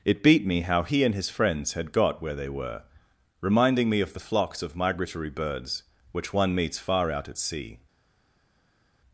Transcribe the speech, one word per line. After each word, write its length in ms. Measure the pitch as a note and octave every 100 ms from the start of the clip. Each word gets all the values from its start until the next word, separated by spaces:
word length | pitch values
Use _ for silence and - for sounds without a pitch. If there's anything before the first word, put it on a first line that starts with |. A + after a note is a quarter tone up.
It 200 | - G2+
beat 240 | D3+ D#3 G2
me 140 | F2
how 200 | F2+ F2
he 200 | E2+ C#3+
and 100 | B2+
his 160 | G2 -
friends 440 | - G#2+ D2+ C#2+
had 180 | E2+ E2
got 300 | A2+ E2+ D2
where 140 | D#2+
they 140 | C#2+ C#2
were. 320 | C#2 B1+ A1 - - _ _ _ _
Reminding 480 | F#2+ A2 B2+ B2+ A#2
me 120 | G#2
of 120 | F2
the 60 | -
flocks 440 | - G#2+ F2 -
of 120 | E2
migratory 540 | D#2+ F2+ F2 F2 E2+ D#2
birds 540 | C#2+ D2+ C2+ B1+ - _ _ _
which 220 | F2 -
one 220 | G2+ F#2+
meets 220 | F2+ D#2+ -
far 340 | - F#2 E2+
out 180 | D2 D2
at 80 | -
sea. 440 | - D#2+ A1+ A1 _ _ _ _ _ _ _ _ _ _ _ _ _